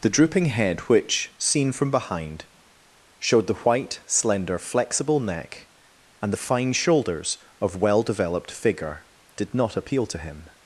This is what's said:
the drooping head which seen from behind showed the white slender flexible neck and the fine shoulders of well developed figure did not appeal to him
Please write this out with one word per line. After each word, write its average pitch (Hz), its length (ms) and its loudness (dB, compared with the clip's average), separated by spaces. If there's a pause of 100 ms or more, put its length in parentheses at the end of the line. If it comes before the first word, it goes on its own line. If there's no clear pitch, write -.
the 110 80 4
drooping 160 360 4
head 107 360 0
which - 560 2
seen 139 340 0
from 139 200 0
behind 80 540 -4 (720)
showed 113 300 2
the 110 60 -2
white - 520 0
slender 95 540 0
flexible 143 600 -2
neck 92 500 -6 (520)
and 104 100 -2
the 101 60 0
fine 127 360 -2
shoulders 120 640 0 (200)
of 95 180 -2
well 104 260 4
developed 90 480 -2
figure 78 560 -4 (280)
did - 200 -4
not 123 200 0
appeal 127 320 -2
to - 120 -8
him 78 320 -12 (140)